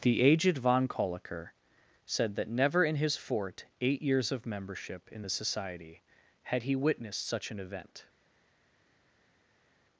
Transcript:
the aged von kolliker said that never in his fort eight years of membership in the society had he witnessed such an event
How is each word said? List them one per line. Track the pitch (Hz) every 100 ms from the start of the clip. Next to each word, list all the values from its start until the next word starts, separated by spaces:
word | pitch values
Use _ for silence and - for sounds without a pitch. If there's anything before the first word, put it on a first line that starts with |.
the | 123 104
aged | 131 156 185 147
von | 123 127 131
kolliker | - 98 87 - 87 85 _ _ _ _ _ -
said | - 113
that | 101 104
never | 117 139 170
in | 160
his | 151 151 -
fort | - 117 101 - - _
eight | 123 139
years | 143 131 120
of | 131 120
membership | 101 95 92 - 92 -
in | 107
the | 101
society | - 107 - 98 87 82 82 _ _ _ _
had | - 127
he | 117
witnessed | 135 147 - 113 - -
such | 110 -
an | 104
event | 92 95 80 - - _ _ _ _ _ _ _ _ _ _ _ _ _ _ _ _ _ _